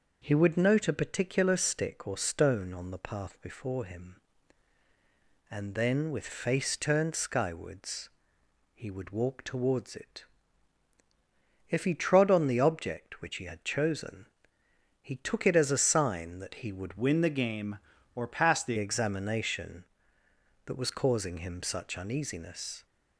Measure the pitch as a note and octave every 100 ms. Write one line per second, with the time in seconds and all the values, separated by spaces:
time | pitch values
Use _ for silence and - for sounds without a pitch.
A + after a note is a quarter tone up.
0 | _ _ - D3 E3+ D#3+ F#3 G#3+ - D3
1 | D3+ - F3+ - F#3 F3+ - - F#2+ -
2 | - F#2+ - - C#3+ A2+ F#2 F2+ F2+ F#2
3 | - G#2 F#2+ - - - C3 B2+ F#2+ F2
4 | F2+ F#2 _ _ _ _ _ _ _ _
5 | _ _ _ _ _ G#2+ G2+ G2+ A#2+ C3+
6 | D#3 B2 - - A#2 C3+ - - - D3+
7 | D#3+ D#3 - B2+ F#2+ E2+ F2 F#2 - -
8 | - _ _ _ _ _ _ _ G#2+ F#2+
9 | F#2 G2+ B2+ - - C3 B2+ C3 - -
10 | - - - _ _ _ _ _ _ _
11 | _ _ _ _ _ _ _ D#3+ F#3 D#3
12 | - F#3 G3 F#3 C#3+ A#2+ D3 D#3+ - D#2+
13 | _ - F2 - F2 E2+ - - D#3+ D3
14 | - F#2+ - _ _ _ _ _ _ _
15 | - C3 - A3 G3+ E3+ C#3 C#3 - E3
16 | C#3 F2 E2+ F2+ F#2+ - A2+ F#2+ F#2 F#2
17 | B2+ D#3+ E3 C#3 A#2 G#2+ G#2 G2+ _ _
18 | _ - A#2+ - E3 D#3 - A2 G2+ A#2
19 | A2 F#2+ G2+ A2+ - - E2 E2+ - _
20 | _ _ _ _ _ _ - C#3 B2 -
21 | C#3 A#2 F#2+ E2+ F2+ F2 - F2+ F2+ -
22 | G2 C#3 C#3+ F2+ E2+ - - - _ _
23 | _